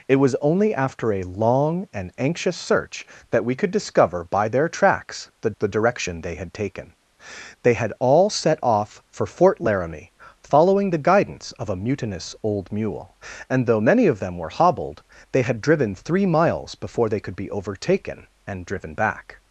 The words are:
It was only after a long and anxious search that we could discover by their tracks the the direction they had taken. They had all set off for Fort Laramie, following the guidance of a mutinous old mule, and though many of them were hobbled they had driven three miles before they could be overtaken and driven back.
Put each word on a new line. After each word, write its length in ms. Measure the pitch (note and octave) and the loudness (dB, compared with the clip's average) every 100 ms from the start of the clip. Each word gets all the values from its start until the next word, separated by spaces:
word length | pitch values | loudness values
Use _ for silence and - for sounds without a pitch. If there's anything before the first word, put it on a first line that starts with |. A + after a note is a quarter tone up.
| - | 2
It 80 | |
was 180 | C3+ C#3 B2 | 4 4 2
only 320 | D3 F3+ G#3+ | 2 2 2
after 400 | B2+ C3+ - A#2 | 0 -2 -2 -2
a 80 | G2 | -2
long 680 | F2+ F#2 A2+ C3 D3+ E3+ G3 | -4 0 2 4 2 -2 -6
and 180 | G#2 F2+ - | -10 -10 -4
anxious 400 | C3 E3+ F#3+ E3+ | -4 -2 -4 -4
search 480 | - G#3+ - - - - _ | 0 0 0 -14 -16 -20 _
that 160 | A#2+ | 0
we 80 | A#2 | 0
could 160 | C3 F#3+ | -4 -4
discover 540 | G#3 - - A2+ F2 | -6 0 2 2 2
by 240 | E2+ F#2+ G#2+ | -2 0 0
their 200 | B2 E3 | 0 -2
tracks 640 | - G3 A2 - - - _ | 2 2 2 -6 -16 -16 _
the 120 | A2+ G#2 | -6 -2
the 120 | G#2+ | -2
direction 520 | G#2+ A2+ - - E2+ | 2 0 0 -8 -6
they 120 | F2 | -8
had 180 | E2 F#2 | -10 -10
taken. 440 | - G2+ - - _ _ _ - - - - | -8 -8 -8 -18 _ _ _ -20 -18 -20 0
They 120 | B2 | 2
had 180 | A2+ A2+ - | 2 -2 -2
all 280 | B2+ D3+ G#3 | 2 4 4
set 300 | - E3+ D#3 | 0 0 0
off 400 | B2 G#2+ G#2+ - _ | 2 0 0 -10 _
for 160 | - G#2+ | -6 -6
Fort 340 | - F#3 - | 4 4 4
Laramie, 500 | A#2 G2+ E2 D#2 - _ - _ | 0 0 -2 -10 -18 _ -20 _
following 480 | - D3 F3+ G3 G3+ | 2 4 6 2 0
the 80 | E3 | 0
guidance 540 | C#3+ G3 D#3 D2 - | 4 4 2 -6 -16
of 160 | - A#2 | -10 -6
a 80 | F#2 | -4
mutinous 580 | G#2+ C#3 A2+ F2 - - | -2 -4 -4 -8 -12 -8
old 300 | A2 G2+ F#2 | -4 -4 -4
mule, 440 | G#2 A2 C#2+ - _ - - - | -4 -4 -6 -12 _ -20 -18 -2
and 160 | C3 | 0
though 160 | A#2 A2+ | 2 4
many 280 | A#2 A3 G#3+ | 4 4 4
of 100 | A2 | 2
them 200 | F#2+ F2 | -6 -8
were 120 | D#2 | -10
hobbled 540 | - F3 A2 C#2+ D2+ _ - - | 2 2 2 -8 -10 _ -20 -4
they 120 | C3+ | -2
had 180 | B2 A2+ | 0 -2
driven 340 | C#3 D#3 A2+ | 2 2 2
three 320 | F#2+ - F3+ G3 | -2 -2 0 2
miles 480 | D#3 E3 E2 C2 | 2 2 0 -8
before 340 | - G#2 - A2+ | -12 -8 -2 0
they 120 | G#2 | 0
could 160 | - F#2 | -6 -10
be 120 | G2 | -8
overtaken 800 | G2+ G2 G2 - F#3+ - - - _ | -8 -8 -8 -2 -2 -2 -14 -20 _
and 220 | - F#2+ F2+ | -12 -12 -8
driven 280 | F#2+ E2+ | -10 -10
back. 480 | D2+ G#2+ - - - _ | -2 -2 -2 -16 -20 _